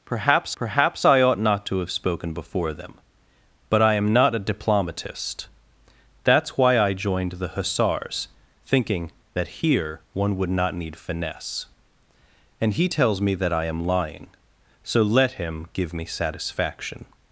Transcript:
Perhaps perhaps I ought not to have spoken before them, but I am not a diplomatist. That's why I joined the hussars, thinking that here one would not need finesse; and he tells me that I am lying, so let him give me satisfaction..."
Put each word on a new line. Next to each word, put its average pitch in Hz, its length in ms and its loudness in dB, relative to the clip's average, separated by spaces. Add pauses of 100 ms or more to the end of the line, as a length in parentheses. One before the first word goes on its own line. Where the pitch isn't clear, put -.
Perhaps 143 500 0
perhaps 139 500 -2
I 135 180 6
ought 127 160 4
not 104 280 2
to 95 140 -2
have 87 100 -4
spoken 85 420 -2
before 82 400 -4
them, 80 280 -14 (680)
but 110 140 4
I 110 120 6
am 104 180 2
not 120 220 4
a 107 100 -4
diplomatist. - 1040 -2 (760)
That's 131 340 4
why 127 200 4
I 101 140 4
joined 92 400 -2
the 90 160 -6
hussars, - 800 -2 (380)
thinking 98 460 0 (220)
that - 260 -4
here 85 420 0 (100)
one 101 240 0
would 92 140 -2
not 90 240 0
need 82 220 -8
finesse; - 680 -8 (920)
and 107 140 0
he 165 140 0
tells 117 340 0
me 101 140 2
that 90 180 0
I 82 140 -2
am 82 200 -4
lying, 85 440 -2 (520)
so - 200 2
let 120 300 2
him 80 420 -6
give 85 180 -2
me 82 140 -6
satisfaction..." - 1000 -6 (280)